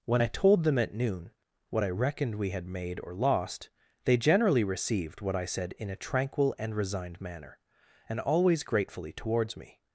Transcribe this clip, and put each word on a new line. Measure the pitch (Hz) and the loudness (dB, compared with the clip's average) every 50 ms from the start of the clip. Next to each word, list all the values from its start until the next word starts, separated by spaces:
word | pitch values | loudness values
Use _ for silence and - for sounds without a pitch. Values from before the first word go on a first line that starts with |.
| _ | _
When | - 120 123 | 2 2 2
I | 120 | 2
told | 117 - - - 196 208 180 | 2 0 4 6 6 6 6
them | 156 156 139 123 | 4 2 4 2
at | 113 - - | 0 0 0
noon, | 110 123 113 95 90 85 104 _ _ _ _ _ _ _ _ | -2 -2 0 -2 -4 -8 -14 _ _ _ _ _ _ _ _
what | - 110 104 | 0 0 0
I | 95 | 0
reckoned | 90 98 120 143 - - 143 120 107 | 0 0 0 -2 0 -2 -2 -2 -2
we | 104 104 95 | -2 -2 -2
had | 95 95 87 | -2 -4 -6
made | 90 92 92 90 90 90 - - | -6 -6 -4 -4 -4 -6 -6 -8
or | 85 90 | -10 -4
lost, | 95 120 139 127 95 90 - - - - - _ _ _ _ _ _ _ | -2 2 2 2 2 0 -4 -8 -14 -14 -20 _ _ _ _ _ _ _
they | - 123 | 2 2
generally | 120 - 151 170 214 233 208 147 123 107 | 4 4 4 4 4 4 4 4 4 2
received | 95 92 - - - 117 98 82 78 - - | 2 -2 -4 -2 -2 -2 -2 -2 -4 -8 -4
what | 104 95 95 | -4 -2 -2
I | 92 92 | -2 -4
said | 90 - 98 90 90 - - | -4 -4 -4 -6 -6 -6 -8
in | 107 98 | -8 -8
a | 95 | -8
tranquil | - - - - 131 135 139 - - 139 135 - - | -8 -8 -4 -2 -2 -2 -2 0 0 0 0 0 -2
and | 110 110 107 | -6 -4 -2
resigned | 104 104 95 101 95 90 90 90 - | -2 -2 -2 -4 -6 -6 -8 -10 -10
manner, | 95 90 87 80 76 65 - _ _ _ _ _ _ _ _ _ _ | -10 -10 -10 -10 -14 -16 -20 _ _ _ _ _ _ _ _ _ _
and | - 113 117 | -6 -6 -4
always | - - 151 175 185 180 170 151 | 0 0 2 4 4 4 4 2
gratefully | - - 117 104 98 - - 95 82 78 - | 0 0 2 2 2 0 -4 -10 -10 -8 -10
towards | - - 110 113 117 113 110 - | -6 -4 0 0 0 0 -2 -4
me. | 80 71 - - _ _ _ | -12 -14 -18 -20 _ _ _